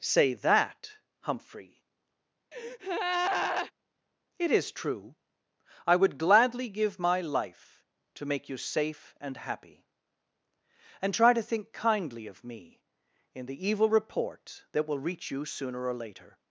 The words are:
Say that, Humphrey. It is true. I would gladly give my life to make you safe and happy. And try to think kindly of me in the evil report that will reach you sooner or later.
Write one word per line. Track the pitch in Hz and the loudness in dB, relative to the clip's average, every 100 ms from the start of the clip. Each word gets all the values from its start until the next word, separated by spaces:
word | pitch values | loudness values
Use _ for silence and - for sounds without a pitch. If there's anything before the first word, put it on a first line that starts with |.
Say | - 170 139 | 2 4 4
that, | 117 151 208 131 - - - _ _ | 2 4 4 2 -8 -20 -20 _ _
Humphrey. | - 123 - 110 95 _ _ _ _ _ _ _ _ 508 466 494 370 349 359 359 359 370 349 381 - _ _ _ _ _ _ _ | -4 -4 -6 -16 -16 _ _ _ _ _ _ _ _ -14 -12 -12 -6 -4 -2 0 0 0 -2 -4 -6 _ _ _ _ _ _ _
It | 339 | 2
is | 220 - | 2 2
true. | - 156 113 104 - _ _ _ _ _ - - | -6 -4 -4 -8 -20 _ _ _ _ _ -8 2
I | |
would | 175 185 139 | 4 4 2
gladly | 165 208 247 247 254 | 6 6 6 0 -6
give | 196 214 175 | -2 -2 0
my | 175 180 | 0 0
life | 170 139 104 - - _ _ _ _ | 0 -2 -2 -10 -20 _ _ _ _
to | - | -10
make | 143 143 - | -4 -4 -4
you | 131 | -10
safe | - 156 151 151 - _ | -2 -2 -2 -6 -20 _
and | 143 131 | -10 -8
happy. | 135 113 85 80 _ _ _ _ _ _ _ _ _ _ - - | -8 -8 -10 -20 _ _ _ _ _ _ _ _ _ _ -20 -4
And | 196 | -4
try | 190 233 | 4 4
to | 233 | 4
think | - 220 - | 0 -4 -4
kindly | - 226 214 160 117 | -2 0 0 -2 -8
of | 107 95 | -12 -12
me | 120 113 85 _ _ _ _ _ _ | -12 -12 -14 _ _ _ _ _ _
in | 131 | -12
the | 127 139 190 | -10 -4 -2
evil | 208 220 | 2 4
report | 214 214 175 107 82 - - _ | 4 2 -4 -4 -6 -18 -20 _
that | 147 156 | -2 0
will | 143 | -2
reach | 151 175 - | -4 -6 -6
you | 139 | -6
sooner | 147 - 131 123 | -6 -6 -6 -4
or | 127 | -4
later. | 123 113 98 - _ _ | -4 -8 -12 -20 _ _